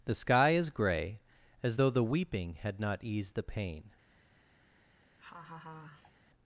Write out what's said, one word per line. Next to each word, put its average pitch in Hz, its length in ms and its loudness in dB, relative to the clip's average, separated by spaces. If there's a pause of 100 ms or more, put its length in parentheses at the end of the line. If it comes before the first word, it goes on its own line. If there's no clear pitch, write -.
The 113 100 0
sky 135 360 6
is 165 200 2
gray, 92 480 0 (420)
As 117 160 -2
though 135 140 4
the 120 160 4
weeping 110 480 -2
had 98 260 -6
not 104 240 -2
eased 107 320 -4
the 107 80 -4
pain. 95 480 -6 (2500)